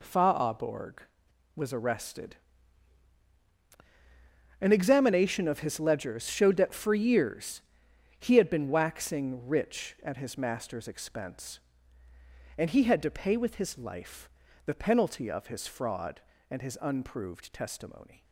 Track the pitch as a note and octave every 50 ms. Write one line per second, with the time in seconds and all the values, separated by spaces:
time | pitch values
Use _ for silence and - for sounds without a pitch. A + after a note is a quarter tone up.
0 | - - - F#3+ F3+ F#3+ E3+ - B2 A2+ A2 - - A#2 A2 A2 - - - -
1 | - _ _ _ _ _ _ _ _ _ _ D#3+ D3 A#2+ C3 A#2+ A2+ A#2+ A#2 -
2 | - - - - - - - _ _ _ _ _ _ _ _ _ _ _ _ _
3 | _ _ _ _ _ _ _ _ _ _ _ _ _ _ - - - _ _ _
4 | - - - - - - _ _ _ _ - _ G3 F#3+ G#3+ G3+ F3+ G#3 C4+ C#4
5 | C4+ B3 F#3 F3+ F#3+ F#3 - - F#3 D#3 D3 - D3+ D3+ - - D#3 D#3 D3+ C#3
6 | - C3+ A2 A#2 - - - - G#3 G3 G3 F3+ F#3 - - - - G#3+ G#3+ G#3
7 | G#3+ A#3+ B3 G3+ C#3 G#2 - - - - - - _ _ _ _ _ _ _ _
8 | _ _ _ _ - - B3 A#3+ G3 D3 F3+ D3+ D3 C3+ C#3 D#3+ D#3 D#3+ D#3+ -
9 | - - E3+ C#3+ C#3 C3 B2+ B2 A#2 B2+ D3+ D3 - - - - - - - _
10 | - D3 C3+ A#2+ C#3 A#2+ - - C3 A#2+ A2+ A2+ - - - A#2 - A#2 - -
11 | - - _ A#2 G2 F2+ F2+ - - - - - _ _ _ _ _ _ - -
12 | - - - - - - - - - - - - E3 D#3+ D3 C#4 B3 A3+ A#3 D3+
13 | C#3+ D3+ - - - G3 G#3+ A#3 A#3+ A3+ - - G3 - - C#3 A#2+ G#2 F#2 F2+
14 | F2+ - - - - - _ _ _ _ _ _ _ - - - - G3 A#3 A#3+
15 | G#3 - - - B2+ G#2 D#2+ F#2+ - - B2 G2+ - - - - C3 A2+ G2 F2+
16 | F2 D#2+ C#2 - _ _ _ _ _ _ C3+ C3 C3+ C3 A#2 - - C#3+ C#3 C3
17 | B2+ - - B2+ G2 F2+ E2+ - - - - - A#2+ - - - - - - -
18 | - - - _ _ _